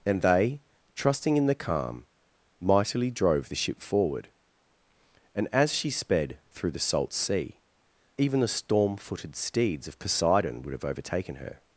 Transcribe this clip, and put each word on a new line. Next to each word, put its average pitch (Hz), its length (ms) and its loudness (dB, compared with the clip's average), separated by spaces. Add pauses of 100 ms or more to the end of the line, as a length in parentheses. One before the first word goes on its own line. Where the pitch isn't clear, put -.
And 98 160 2
they, 98 400 4 (340)
trusting 147 420 2
in 143 80 4
the 139 100 2
calm, 62 520 -4 (520)
mightily 101 520 2
drove 85 380 2
the 73 60 -8
ship - 240 -4
forward; 82 500 -2 (1040)
and 104 180 -2
as 143 180 2
she - 200 -4
sped 76 480 -2 (100)
through - 220 -4
the - 80 -10
salt - 340 -2
sea, - 480 -4 (600)
even 135 200 2
the 120 80 2
storm 104 480 2
footed - 400 -10
steeds 98 500 -2
of - 140 -12
Poseidon 82 640 2
would 69 80 -8
have 64 120 -8
overtaken 73 520 -4
her. 67 240 -14 (160)